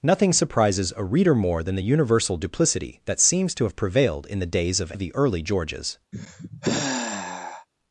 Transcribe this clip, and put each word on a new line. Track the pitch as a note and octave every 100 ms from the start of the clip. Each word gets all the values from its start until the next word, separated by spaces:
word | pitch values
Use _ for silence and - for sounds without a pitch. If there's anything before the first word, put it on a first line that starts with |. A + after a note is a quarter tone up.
Nothing | D3 F#3+ G3
surprises | E3 E3 - G#2+ F#2+ F#2 -
a |
reader | F#2+ C#3 F#3
more | B2+ F#2 E2
than | E2+
the | F#2+
universal | G2 D3+ B2 A2+ -
duplicity | F2 F2 - E3 - C2 -
that | - F#2+
seems | - F3+ F#3
to | -
have | A2+
prevailed | - G2+ G#2+ B2+ D2
in | - G2+
the | F2
days | F#2 F2 F#2
of | E2
Of | G2
the | F2+
early | - C#3 F2+
Georges. | D#2+ G2 D#2 - - - _ - - - - - - C4 C#4 B3+ A#3 G3+ F#2+ - - - _ _ _